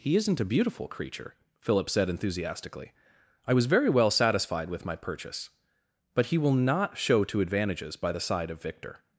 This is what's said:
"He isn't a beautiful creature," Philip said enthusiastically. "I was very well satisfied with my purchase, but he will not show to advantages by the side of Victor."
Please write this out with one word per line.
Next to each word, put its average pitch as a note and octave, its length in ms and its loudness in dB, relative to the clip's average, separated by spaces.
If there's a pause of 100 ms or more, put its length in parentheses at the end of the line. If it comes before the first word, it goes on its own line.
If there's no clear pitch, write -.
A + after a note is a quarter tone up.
"He C#3+ 120 2
isn't G#3 240 2
a A2 60 2
beautiful D#3+ 420 0
creature," - 480 -10 (240)
Philip G2 280 2
said F#2+ 220 2
enthusiastically. E2+ 840 -6 (540)
"I B2 80 0
was B2 140 4
very A3+ 200 4
well B2 220 4
satisfied G2+ 580 0
with F2 160 -6
my E2+ 120 -6
purchase, - 560 -10 (640)
but A#2+ 100 2
he E3 140 0
will C#3+ 160 4
not C3+ 420 0
show A2+ 280 4
to - 140 -2
advantages F#2+ 580 -2
by F2 140 -2
the E2+ 120 -4
side E2+ 280 -4
of D#2+ 120 -10
Victor." - 380 -10 (180)